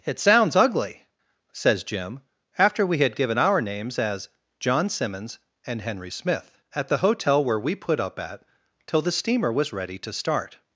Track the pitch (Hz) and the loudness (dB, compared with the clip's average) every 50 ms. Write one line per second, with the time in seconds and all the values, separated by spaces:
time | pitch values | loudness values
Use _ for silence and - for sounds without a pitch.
0 | _ 156 131 - - 202 214 240 220 170 - 180 226 262 214 151 107 92 - - | _ -6 -6 2 4 4 6 6 4 4 4 4 4 4 2 -2 -2 -4 -8 -16
1 | _ _ _ _ _ _ _ _ _ _ _ - - 131 110 92 - - 107 95 | _ _ _ _ _ _ _ _ _ _ _ 0 2 2 2 2 -2 -6 -6 -6
2 | 90 92 117 135 _ _ _ _ _ _ _ - 185 208 - - 202 180 175 139 | -6 -8 -10 -14 _ _ _ _ _ _ _ 4 4 4 4 2 0 2 4 2
3 | 143 127 113 - 131 117 113 117 143 185 202 170 117 101 101 101 107 123 120 - | 2 2 2 0 0 2 2 2 4 4 2 2 0 -2 -4 -6 -6 -4 -2 -2
4 | 117 107 101 95 - _ _ _ _ _ _ _ - 127 127 143 180 202 - - | -2 0 -2 -4 -8 _ _ _ _ _ _ _ -2 0 2 2 0 -2 -2 -4
5 | 131 107 95 95 107 113 - _ _ _ _ _ _ - 123 110 95 113 107 95 | -4 -4 -4 -8 -10 -10 -12 _ _ _ _ _ _ -8 -8 -6 -4 -6 -6 -6
6 | 90 90 - - - 180 156 92 - - _ _ _ _ - 147 143 - 151 131 | -8 -10 -12 -4 -2 -2 -2 -2 -4 -14 _ _ _ _ -6 -6 -2 -2 0 2
7 | 170 202 226 - - 147 139 147 143 127 110 110 107 143 202 196 - - 160 135 | 2 2 0 2 2 2 2 2 2 2 0 0 0 -4 -4 -4 -2 -2 0 0
8 | 101 92 - - 87 80 95 - _ _ _ _ _ _ _ _ _ - - 156 | 0 -4 -4 -8 -8 -8 -10 -14 _ _ _ _ _ _ _ _ _ -2 0 0
9 | 147 175 170 - - 226 247 247 190 120 113 135 151 - - 98 92 87 92 95 | 0 0 -4 -2 -2 0 0 2 0 0 0 0 -2 -2 -2 -6 -6 -6 -8 -10
10 | - 110 101 - - 160 156 120 90 - - _ _ _ _ | -10 -10 -10 -6 -4 -2 -2 -2 -2 -6 -16 _ _ _ _